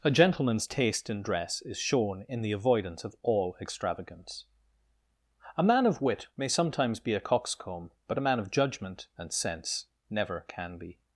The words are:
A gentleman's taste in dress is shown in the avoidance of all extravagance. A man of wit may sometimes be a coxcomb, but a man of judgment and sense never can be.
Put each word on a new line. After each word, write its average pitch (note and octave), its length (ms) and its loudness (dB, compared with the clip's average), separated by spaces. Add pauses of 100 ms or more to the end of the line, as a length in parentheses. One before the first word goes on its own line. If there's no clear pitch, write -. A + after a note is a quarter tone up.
A D#3 60 6
gentleman's C3+ 560 4
taste - 460 0
in G#2 100 -4
dress F#2 400 -2
is - 160 -8
shown G#2 500 0
in B2 140 -4
the G#2+ 120 0
avoidance G2+ 500 2
of G#2 180 -8
all G2 400 2
extravagance. - 840 -6 (1080)
A D#3+ 60 2
man A#3+ 220 6
of G3 160 2
wit B2 240 0 (100)
may C3+ 120 -2
sometimes C3 520 2
be A2+ 140 0
a G2+ 60 2
coxcomb, - 720 -2 (160)
but E3+ 100 0
a C#3 100 0
man C3 120 2
of G2 100 -4
judgment G2+ 680 -2
and E2+ 160 -8
sense - 540 -4 (240)
never F#2+ 380 -2
can F2 320 -10
be. F2 220 -14 (140)